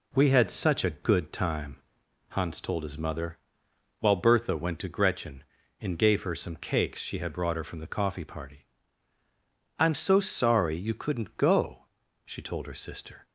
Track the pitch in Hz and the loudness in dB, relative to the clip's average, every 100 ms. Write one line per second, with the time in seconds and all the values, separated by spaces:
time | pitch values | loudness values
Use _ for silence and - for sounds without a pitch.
0 | _ 131 143 131 110 - 160 143 90 78 | _ 2 6 6 4 2 2 2 -2 0
1 | - 95 82 - 87 78 71 69 _ _ | 2 2 2 -2 -2 -2 -6 -12 _ _
2 | _ _ _ - 90 82 - 85 78 73 | _ _ _ -2 -2 -4 -4 -4 -4 -4
3 | 80 78 85 - _ _ _ _ _ _ | -4 -2 -6 -8 _ _ _ _ _ _
4 | 107 98 117 120 - 80 87 87 92 - | 2 4 6 4 2 -2 -2 -4 -6 0
5 | 98 90 76 69 _ _ _ _ 104 85 | 0 0 -10 -14 _ _ _ _ -6 2
6 | 107 101 92 82 - 82 - 123 85 - | 4 4 -2 -6 -6 -8 -2 0 0 -4
7 | - 95 85 82 87 80 78 80 78 - | -8 -6 -6 -2 -2 -2 -6 -10 -8 -2
8 | 101 92 82 82 69 69 _ _ _ _ | -2 -4 -10 -10 -12 -16 _ _ _ _
9 | _ _ _ _ _ _ _ - 165 147 | _ _ _ _ _ _ _ 2 2 2
10 | - 196 196 - 120 113 85 80 107 110 | 4 4 4 2 4 4 2 -2 -4 -4
11 | - 127 107 - 151 190 90 - _ _ | -4 -4 -6 0 2 2 0 -8 _ _
12 | _ _ - - - 80 73 73 - 73 | _ _ -14 -12 -6 -6 -6 -10 -10 -10
13 | - - _ | -14 -18 _